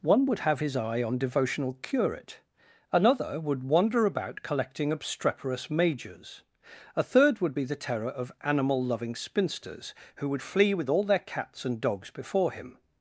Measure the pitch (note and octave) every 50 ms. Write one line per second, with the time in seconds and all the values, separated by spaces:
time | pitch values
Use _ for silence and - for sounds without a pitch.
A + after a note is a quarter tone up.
0 | - D3 F#3+ B3+ C#4 C#4 A#3 - - D#3 D3+ B2+ D3+ D3 C3 B2+ A2+ A2 A2+ A#2+
1 | A#2+ A2+ B2 B2 C3 B2+ B2+ D3 C3 B2 - - C#3 C3 C3 - - - - C4
2 | G#3 C3+ E2 - - - - - _ _ _ _ _ _ _ _ _ _ - F3
3 | F3+ A#3 C4+ B3 - E2 A#2 D#3+ D#3 D3 C#3+ C3 B2+ C3 D3 E3+ G3 A3 A3+ A#3+
4 | A3 G3 C3+ B2 F#2+ G#2+ - - - - D3+ C3+ B2+ - _ - D3+ D3 D#3 D3+
5 | - - - - - C#3 - - - C3+ B2+ B2 - - D3+ D#3+ F3+ E3+ D3 A#2+
6 | - G2 F2+ F2+ - - - - _ _ _ _ _ - - - - - - E3
7 | D3+ - - B3 C#4 D4 B3 - F#3 D#3 B2+ C#3 C3+ B2+ C#3+ C#3 - - B2 A2
8 | A2 B2+ - C3+ B2 B2+ - _ - D3 D3 C#3+ C3+ C#3 C#3 C3 B2+ B2 A#2+ G#2+
9 | A#2+ A#2 A#2 - - - _ G#3 G3 D#3 - - - F2 E2 E2 - - - -
10 | - - _ - C#3+ C#3+ C#3 C3 - - - F#3+ G#3 G3+ G3 F3 D3 A#2+ C#3+ F#3
11 | G#3 G3 G3+ F3+ - - - C#3+ - _ _ - - C3 A#2+ A2 A#2+ B2 G#2 F#2+
12 | F#2+ - _ - B2 - - G3 F#3 D3+ - - D#2+ - - _ _ _ _ _